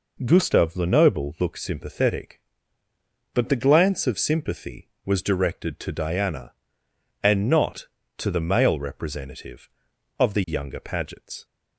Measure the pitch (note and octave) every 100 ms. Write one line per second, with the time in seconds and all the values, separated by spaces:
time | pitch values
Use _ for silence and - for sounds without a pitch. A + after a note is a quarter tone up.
0 | _ _ A#2+ F3+ - G2 E2 F2+ F2 B2
1 | E3 F2 C#2+ - F2 - - D#2 D2 -
2 | C3 E2+ - - _ _ _ _ _ _
3 | _ _ _ B2 A#2+ B2+ C3 D3+ F#3+ F#3+
4 | - G#2 - D#3+ - D#2+ - B1 - _
5 | - G2 - F#2 F2+ - E2+ D2 - D#2
6 | D#2 F2+ G2+ C#2+ B1 _ _ _ _ _
7 | _ _ G#2 G2+ G#2+ D#3 F#2 - - _
8 | _ - G2+ E2+ E2 G2+ B2+ D#2 C#2+ -
9 | D#2+ C#2+ C2+ A#1+ B1+ B1 _ _ _ _
10 | _ _ B2 G2+ E2+ D2+ C#2+ C#2 - F2
11 | D#2+ - _ - - _ _